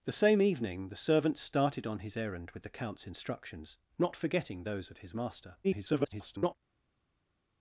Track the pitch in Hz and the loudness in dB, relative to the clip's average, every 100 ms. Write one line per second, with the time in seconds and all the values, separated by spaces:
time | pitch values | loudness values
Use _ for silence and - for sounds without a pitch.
0 | - - 214 208 202 147 110 90 95 101 | -6 4 6 8 6 4 -2 -2 -6 -4
1 | - 156 151 147 - 139 139 139 113 104 | 4 6 4 0 -2 2 2 0 -4 -6
2 | 104 113 110 90 87 95 98 - 117 95 | -6 -4 -4 -4 -8 -12 -12 -8 -8 -8
3 | - 85 - 120 - 82 78 - _ - | -12 -10 -6 -8 -8 -12 -14 -18 _ -2
4 | 170 - 170 175 - 90 90 101 90 - | -2 0 0 0 -2 -6 -4 -4 -6 -14
5 | 90 113 120 - 95 - 196 104 98 143 | -10 -4 -4 -6 -18 -2 0 0 0 0
6 | 143 107 - - 175 - _ _ _ _ | 0 -2 -10 -2 -2 -2 _ _ _ _
7 | _ _ _ _ _ _ | _ _ _ _ _ _